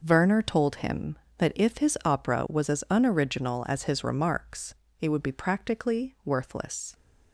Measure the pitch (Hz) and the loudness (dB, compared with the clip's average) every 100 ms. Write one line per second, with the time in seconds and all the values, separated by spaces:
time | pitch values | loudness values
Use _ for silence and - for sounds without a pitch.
0 | 160 165 180 220 220 165 143 - - - | 6 6 6 4 2 2 2 0 -4 -4
1 | 156 151 _ - 165 - 220 - 294 - | -6 -10 _ 0 0 2 0 2 -2 0
2 | 165 139 - 120 - 156 147 147 - 202 | 0 0 0 -2 0 -2 0 -2 0 2
3 | 254 170 135 - 123 123 120 135 - 139 | 4 2 0 -2 -4 -4 -4 -4 -2 -2
4 | 120 127 170 147 - - - - _ _ | -2 0 0 -2 -6 -14 -14 -16 _ _
5 | 156 151 147 131 - 196 - 226 247 226 | -2 -2 -2 -4 -4 -4 -4 -4 -2 -2
6 | 262 _ - 131 - - - - - - | -4 _ -2 -2 -2 -10 -10 -10 -12 -18
7 | _ _ _ | _ _ _